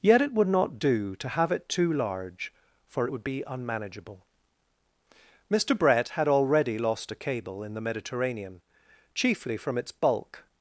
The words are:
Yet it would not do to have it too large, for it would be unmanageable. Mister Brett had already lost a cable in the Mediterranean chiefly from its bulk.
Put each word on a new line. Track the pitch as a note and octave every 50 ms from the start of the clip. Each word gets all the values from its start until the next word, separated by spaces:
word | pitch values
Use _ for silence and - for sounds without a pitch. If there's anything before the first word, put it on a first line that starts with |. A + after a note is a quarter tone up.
Yet | - G3+ A3+ B3
it | C#4+ C#4+ B3+
would | G#3+ G#3
not | F#3 F#3+ F#3 F#3 - - G#2+
do | - C#3+ B2 G#2+ G2+ G2 F#2+
to | _ - C3
have | - D#3 E3 E3
it | F3+ F3+ - -
too | - - F3 E3+ D#3
large, | C#3+ A#2+ G2+ F#2+ F#2 F#2 F#2 F2+ - - - _ _ _ _ _ _ _
for | _ - C3 B2
it | -
would | C#3 A#2+ G#2
be | C#3 C3+ C3+ -
unmanageable. | - C3 B2+ B2 A#2+ A2+ A2 G#2+ G2 F2+ G#2+ F2+ - G2+ F#2 _ _ _ _ _ _ _ _ _ _ _ _ _ _ _ _ _ _ _ _ _ _ _ _ _ _
Mister | G3+ G#3+ - - C#4
Brett | - E3 C#3+ B2 A#2 A#2+ -
had | - D#3+ D3+ D3
already | C#3+ C#3 C#3 C3 D3 D#3 D3 C3 A2
lost | A2 A#2 A2+ A2 - - -
a | G#2+
cable | _ - D3 C3 A#2 G2+ G#2+ F#2+ G2
in | G#2+ G#2 G#2+
the | A2
Mediterranean | A2 A2+ A2 G#2+ G2 - C3 B2 B2+ B2+ A#2+ G#2+ G2 F#2+ F#2 F2 _ _ _ _ _ _ _ _ _ _ _
chiefly | - - B3+ A3 - - B2+ A2+
from | G#2 - D3 B2 B2
its | - -
bulk. | - _ - C#3+ A#2 - - _ - - - _ _ _